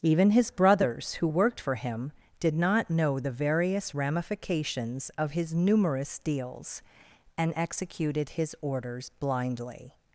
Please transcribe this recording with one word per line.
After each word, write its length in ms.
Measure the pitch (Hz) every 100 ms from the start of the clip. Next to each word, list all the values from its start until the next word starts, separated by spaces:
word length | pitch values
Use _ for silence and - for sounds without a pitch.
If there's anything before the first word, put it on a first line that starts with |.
Even 280 | 165 156 196
his 180 | 220 233
brothers 640 | - 190 196 131 117 -
who 120 | - 165
worked 340 | 156 226 -
for 160 | -
him 380 | 120 123 113 131 - _ _
did 180 | 165 156
not 340 | 175 214 -
know 280 | 165 156 135
the 140 | 131
various 640 | 120 147 160 180 196 -
ramifications 1160 | 143 139 160 - 208 - 165 151 - 117 127 - -
of 140 | 151
his 220 | 156 165
numerous 640 | 165 185 214 185 135 143 -
deals, 640 | - 143 127 123 147 - - - - _ _ -
and 160 | 165 165
executed 720 | 170 - 143 - 156 147 147
his 240 | - 156 -
orders 520 | 147 131 120 123 - _
blindly. 760 | 139 127 127 117 120 - 127 _ _